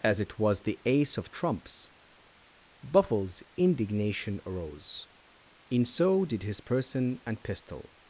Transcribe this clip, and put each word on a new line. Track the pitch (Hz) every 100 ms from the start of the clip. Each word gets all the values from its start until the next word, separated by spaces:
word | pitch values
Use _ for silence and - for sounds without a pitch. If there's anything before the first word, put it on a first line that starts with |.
As | 110 101
it | 101 -
was | 107 98
the | - -
ace | 120 139 143 -
of | -
trumps, | - 170 104 - - - - - - - - - - - -
Buffle's | 127 180 190 107 92 - -
indignation | - 180 143 104 104 104 101 - 98
arose, | 95 92 80 73 - - - - - - - - -
in | 123
so | 120 - 180 190
did | 180 110
his | 98 101
person | - 127 131 135 127 127
and | - 113
pistol. | - 98 - 65 - -